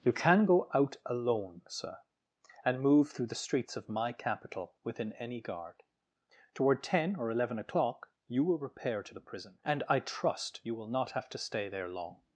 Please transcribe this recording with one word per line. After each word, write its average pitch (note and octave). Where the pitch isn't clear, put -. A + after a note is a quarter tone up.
You B2
can F#3
go F3+
out C#3
alone, A2
sir, -
and B2+
move C#3+
through B2
the A2+
streets -
of A2
my A2
capital -
within A2+
any A#2+
guard. F2
Toward C3+
ten F3+
or A#2+
eleven A2+
o'clock C3
you B2+
will E3+
repair B2
to -
the G#2
prison, -
and C#3+
I C#3+
trust -
you A2+
will A2+
not A#2+
have -
to -
stay G#2
there F#2+
long." F2+